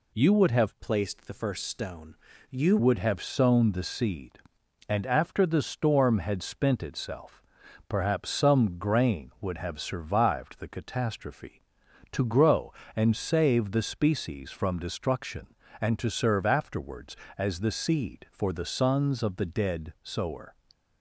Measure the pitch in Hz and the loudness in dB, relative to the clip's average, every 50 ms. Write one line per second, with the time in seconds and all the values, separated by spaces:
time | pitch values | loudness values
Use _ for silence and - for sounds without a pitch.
0 | _ _ _ 104 123 180 208 208 196 160 113 123 110 101 _ _ - - 113 104 | _ _ _ 2 4 4 6 6 4 4 6 4 2 2 _ _ -4 -2 0 0
1 | 101 - - - - - - - - 107 95 - - - - - 110 92 87 82 | 0 -2 -6 -12 -12 -14 -8 -4 -4 -4 -4 -6 -8 -10 -8 -8 -8 -8 -8 -12
2 | 78 80 82 _ _ - - - - _ - 127 143 175 208 214 117 127 123 90 | -14 -18 -20 _ _ -20 -20 -20 -20 _ -6 0 2 2 4 4 4 4 4 4
3 | 87 113 101 92 - - - - 131 123 123 120 117 110 90 92 92 - - - | 0 -2 -2 -2 -6 -8 0 2 4 6 6 6 4 4 2 0 -4 -6 -4 -2
4 | 127 107 90 73 65 62 - - _ - _ _ _ _ _ _ _ - 107 104 | -2 -2 -2 -4 -10 -16 -20 -20 _ -20 _ _ _ _ _ _ _ -4 -2 -2
5 | 95 87 - 143 170 - _ - 190 165 156 156 127 - - _ - 151 147 139 | 0 0 0 0 0 0 _ 2 2 4 2 0 0 -2 -6 _ 2 2 4 4
6 | 131 123 113 98 82 95 104 95 - - - _ 139 139 131 - - 73 - - | 4 4 4 2 0 -2 -4 -4 -6 -10 -4 _ 0 0 2 0 -2 -8 -8 -10
7 | - - 78 67 - - - _ _ _ _ _ - - - - - _ - 98 | -10 -10 -10 -12 -12 -20 -20 _ _ _ _ _ -20 -20 -20 -20 -10 _ -2 0
8 | 92 101 101 90 - - - - - 143 143 135 117 98 87 87 95 104 104 120 | 0 0 0 -2 -4 -8 -4 2 4 6 6 6 4 2 0 -4 -2 2 2 4
9 | 131 127 101 78 67 64 _ _ 104 95 85 - - 87 78 78 - - 101 87 | 4 2 0 -2 -6 -14 _ _ -6 -6 -6 -4 -6 -6 -6 -6 -8 -8 -8 -8
10 | 80 78 98 110 117 104 78 64 62 - - _ 92 82 - 92 87 - - 123 | -4 0 2 2 2 2 0 -2 -8 -14 -14 _ -14 -10 -10 -12 -12 -6 -6 -4
11 | 123 113 - - - 73 - - - - _ _ _ _ _ _ _ _ _ - | -4 -4 -6 -8 -12 -12 -12 -12 -16 -18 _ _ _ _ _ _ _ _ _ -20
12 | - _ - - 131 113 107 127 156 160 123 82 62 - _ - - - - 113 | -20 _ -2 -2 -2 2 4 4 6 6 4 2 0 -8 _ -20 -20 -8 -2 2
13 | 110 113 110 - - - 160 160 160 147 123 120 110 101 95 113 107 - - _ | 2 2 2 0 -2 0 2 2 4 4 4 2 0 0 -2 -2 -2 -2 -2 _
14 | 151 151 156 - - - 73 69 67 73 - - 104 95 90 85 85 87 - - | 2 2 2 0 -4 -8 -10 -10 -12 -14 -6 -4 -2 -2 -2 -2 -4 -6 -8 -4
15 | - 135 131 - - - - 82 - _ _ _ _ - - - 110 110 113 - | -2 -2 -2 -2 -4 -12 -12 -12 -14 _ _ _ _ -20 -8 -4 -2 -2 -2 0
16 | - 113 - - - 113 107 98 87 104 123 147 - - - 82 67 69 67 - | -2 -4 -2 0 0 2 2 2 2 2 0 0 -2 -4 -8 -8 -8 -8 -12 -14
17 | - - - - - - - - 98 104 90 82 101 110 - - - - 165 151 | -14 -16 -18 -20 -20 -16 -6 -4 -2 -2 -2 -2 -2 -2 -2 -2 -2 -2 0 0
18 | 120 87 - _ - _ _ - 107 95 87 87 85 - - - 127 131 135 139 | -2 -6 -8 _ -20 _ _ -4 -4 -2 -2 -4 -6 -6 -2 0 2 2 2 2
19 | 143 143 139 117 117 104 92 - 101 85 - 110 104 95 87 82 80 82 - _ | 0 0 0 -2 -2 -4 -2 -4 -6 -4 -2 -2 -2 -2 -2 -4 -6 -10 -14 _
20 | _ - - 113 95 82 71 64 - - _ _ _ _ _ _ _ _ _ _ | _ -10 -6 -4 -4 -4 -6 -10 -14 -18 _ _ _ _ _ _ _ _ _ _